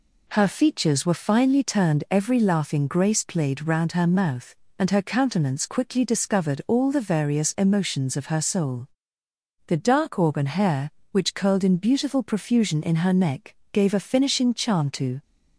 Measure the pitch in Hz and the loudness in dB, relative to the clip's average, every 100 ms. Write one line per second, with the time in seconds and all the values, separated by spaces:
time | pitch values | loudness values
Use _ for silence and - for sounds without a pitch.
0 | _ _ _ 214 196 - 302 - 165 139 | _ _ _ 0 0 2 0 2 0 2
1 | 180 165 - 214 262 277 - 208 175 147 | 0 -2 0 2 4 2 0 0 2 2
2 | - 196 202 254 208 160 147 151 143 175 | 0 -2 0 0 2 0 0 -2 0 0
3 | 196 214 - 170 143 135 151 160 165 175 | 0 0 -2 -2 -2 -2 -2 -2 0 0
4 | 175 185 180 123 - - - - 190 202 | 2 2 0 -4 -10 -20 -20 -6 0 0
5 | - 226 269 190 139 135 - - 254 247 | 0 -2 0 0 -2 -2 -4 -4 -4 -2
6 | 247 226 - 202 156 139 - 233 269 285 | -2 -2 0 -2 -2 -4 -2 0 0 -2
7 | 202 160 147 147 151 - 196 202 180 139 | -2 -2 0 -2 -2 0 2 2 0 -4
8 | 131 147 - 156 - 190 143 123 127 _ | -4 -4 -4 -4 -2 -2 -2 -6 -12 _
9 | _ _ _ _ _ _ - 165 240 277 | _ _ _ _ _ _ -4 0 4 2
10 | 311 - 165 147 139 160 202 139 147 _ | 2 0 0 0 -2 0 0 0 -4 _
11 | _ 196 185 - 196 196 190 180 208 269 | _ -2 -2 -2 0 2 2 2 2 0
12 | 285 269 - 214 - 240 208 151 170 165 | 0 -2 -2 -6 0 0 2 -2 0 0
13 | 180 185 175 131 - _ _ 214 196 202 | 2 2 0 -2 -12 _ _ 0 2 0
14 | - 262 277 - 247 226 - 185 143 - | 0 0 0 0 0 0 0 0 0 -2
15 | 131 131 _ _ _ | -6 -6 _ _ _